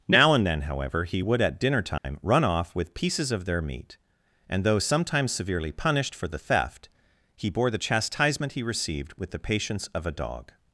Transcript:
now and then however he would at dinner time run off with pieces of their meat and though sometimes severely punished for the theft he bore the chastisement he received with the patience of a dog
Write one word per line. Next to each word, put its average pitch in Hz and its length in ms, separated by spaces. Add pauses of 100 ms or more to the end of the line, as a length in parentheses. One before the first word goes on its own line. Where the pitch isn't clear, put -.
now 147 260
and 117 120
then 78 160
however 71 440
he 92 160
would 113 220
at 87 180
dinner 127 220
time 71 400
run 123 220
off 85 300
with 87 200
pieces 160 380
of 92 140
their 87 140
meat 69 380 (500)
and 95 160
though 107 160
sometimes 143 520
severely 87 400
punished 143 440
for - 100
the 78 120
theft - 500 (480)
he 107 140
bore 120 200
the 107 80
chastisement 143 760
he 135 80
received 85 560
with 95 140
the 87 80
patience 107 480
of - 180
a 82 60
dog 60 420 (200)